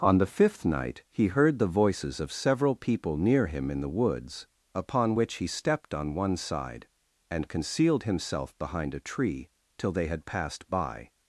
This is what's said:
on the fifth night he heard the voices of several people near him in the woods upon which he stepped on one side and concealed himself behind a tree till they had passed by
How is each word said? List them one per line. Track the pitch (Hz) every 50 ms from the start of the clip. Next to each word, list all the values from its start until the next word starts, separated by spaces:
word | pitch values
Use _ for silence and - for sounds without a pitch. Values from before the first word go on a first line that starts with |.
on | - 98 95
the | 92 95
fifth | - - - 202 214 - - -
night | 87 78 67 64 62 - - _ _
he | _ - 110
heard | 95 90 135 147 160 147 110
the | 117
voices | 90 82 101 107 101 92 - - 71 - -
of | 78 71
several | - - - 135 135 123 139 139 127
people | - - - 117 107 - 90 76
near | 73 87 110 131 139 113
him | 80 73 69 67 69
in | 73 69
the | 71 69
woods | 78 107 123 104 69 60 62 67 - - - _ _ _ _ _ _
upon | 95 90 - - 127 117 113 110
which | 113 113 - -
he | - 90
stepped | 87 - - - 160 151 - - _ -
on | 73 76 76 73
one | 87 98 95 92
side | 82 - - 90 71 67 64 58 58 - _ _ _ _ _ _ _ _ _
and | 85 80 73 -
concealed | - 85 76 - - - 160 165 156 120 -
himself | 110 95 82 - - - 76 67 - _
behind | _ 76 73 85 85 76 71 69
a | -
tree | _ - - - 135 101 71 65 64 _ _ _ _ _ _
till | - - 101
they | 82 92 85
had | 78 82 80 -
passed | - - 95 82 73 - - - _
by | 92 92 80 65 57 55 62 _ _ _ _